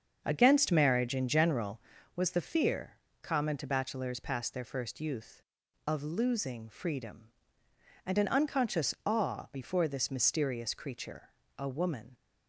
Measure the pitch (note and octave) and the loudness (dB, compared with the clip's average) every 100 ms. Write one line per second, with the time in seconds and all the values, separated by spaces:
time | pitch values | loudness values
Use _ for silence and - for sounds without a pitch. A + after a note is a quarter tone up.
0 | _ _ D3 D3 B3 C#4+ - E3 C#3+ B2 | _ _ -4 6 6 6 6 4 6 4
1 | B2 C3+ B2+ D3+ E3 C3 G#2 A2 - - | 0 -2 2 4 4 2 -2 -6 -14 -20
2 | - - F3+ F3 - D#4+ A3 F2+ - - | -12 -4 0 -2 0 2 2 0 -6 -16
3 | _ _ - D#3 D3+ D3 C3 C3+ C3 C3+ | _ _ -2 0 0 -2 -2 -2 -2 -4
4 | B2+ B2 - B2 - B2+ B2 C3+ A#2+ - | -4 -4 -4 -4 -4 -8 -6 -6 -6 -6
5 | D#3 A#2+ - - _ _ _ _ - D3+ | -4 -4 -8 -20 _ _ _ _ -4 -2
6 | D3+ F3 B3 A#3 C3+ A#2+ A2+ - F3 C#3+ | -2 0 0 0 -4 -6 -12 -6 -4 -2
7 | A2 E2 A2 _ _ _ _ _ _ - | -6 -12 -20 _ _ _ _ _ _ -12
8 | - F#3 G#3 C4 D4+ C#4 A#3+ E3+ C#3+ - | -2 0 2 2 2 2 2 0 -2 -2
9 | - A3+ D3 - - C#3 - F3+ D#3+ C3+ | -2 0 0 -2 -8 -10 -2 0 0 0
10 | - C3 - E3 C#3+ A#2+ A#2 - C#3+ A#2+ | -2 0 0 2 0 -2 -6 -6 -8 -8
11 | - - - _ _ - C#3 C3 F3+ B2 | -10 -12 -18 _ _ -6 -6 -2 -2 -2
12 | A2+ B2+ _ _ | -8 -20 _ _